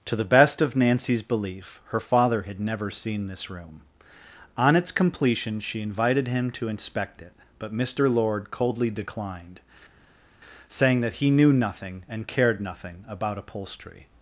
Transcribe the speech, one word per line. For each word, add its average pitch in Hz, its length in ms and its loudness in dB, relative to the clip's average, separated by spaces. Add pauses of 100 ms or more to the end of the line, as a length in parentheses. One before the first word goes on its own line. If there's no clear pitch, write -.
To - 100 -2
the 107 100 -2
best 131 360 6
of 131 140 2
Nancy's 123 480 2
belief, 98 640 -6
her 110 120 -2
father 120 420 2
had 95 180 -10
never 104 300 -2
seen 104 360 -6
this 95 240 -10
room. 82 300 -14 (760)
On 143 200 6
its 175 140 0
completion 123 680 0
she 107 220 -6
invited 120 480 0
him 123 240 -2
to 113 160 -4
inspect - 520 -6
it, 87 120 -18 (260)
but 107 140 -10
Mister 127 360 0
Lord 110 420 0
coldly 120 400 0
declined, 95 720 -10 (1080)
saying 127 320 2
that 117 140 -2
he 139 160 2
knew 143 220 6
nothing, 98 540 -2
and 110 200 -8
cared 117 340 2
nothing, 90 480 -10
about 104 300 -6
upholstery. - 680 -14 (160)